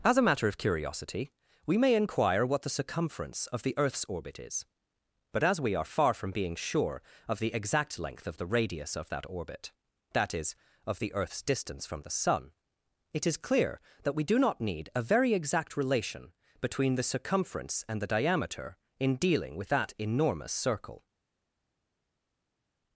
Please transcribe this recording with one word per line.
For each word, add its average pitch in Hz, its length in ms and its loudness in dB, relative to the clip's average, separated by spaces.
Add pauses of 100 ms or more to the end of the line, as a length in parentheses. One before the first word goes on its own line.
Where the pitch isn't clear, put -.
As 240 140 6
a 254 100 6
matter 139 200 4
of 98 100 2
curiosity, 85 720 -2 (380)
we 170 100 4
may 254 160 6
inquire 117 500 4
what 135 200 0
the - 100 -4
circumference 143 760 -4
of - 140 -4
the - 160 -2
earth's 139 280 0
orbit 85 340 -6
is; - 260 -8 (640)
but 110 120 2
as 170 180 2
we 110 140 2
are 80 100 0
far 139 300 4
from 98 160 -4
being 92 240 -2
sure 82 480 0 (240)
of 110 100 -2
the 110 160 -2
exact 117 460 -2
length 69 260 -6
of 87 120 -6
the 87 100 -6
radius 90 500 -2
of 80 120 -8
that 69 200 -6
orbit 87 420 -10 (420)
(that 110 200 0
is, 80 220 -4 (320)
of 98 100 -2
the - 160 -4
earth's 95 300 -4
distance 80 420 -4
from 76 160 -8
the - 80 -16
sun), 76 400 0 (640)
it - 140 -2
is 160 100 0
clear 202 420 0 (220)
that 147 140 -2
we 151 80 0
do 214 160 4
not 269 200 2
need 87 360 -2
a 123 80 0
very 233 320 4
exact 160 420 -2
relation 131 560 -2 (280)
between 131 340 2
the 123 100 -2
circumference 123 840 -2
and 107 140 -2
the 98 100 -2
diameter 113 680 0 (220)
in 131 180 2
dealing 110 380 2
with 95 140 -6
that 127 320 0
enormous 107 540 0
circle. - 500 -4 (1900)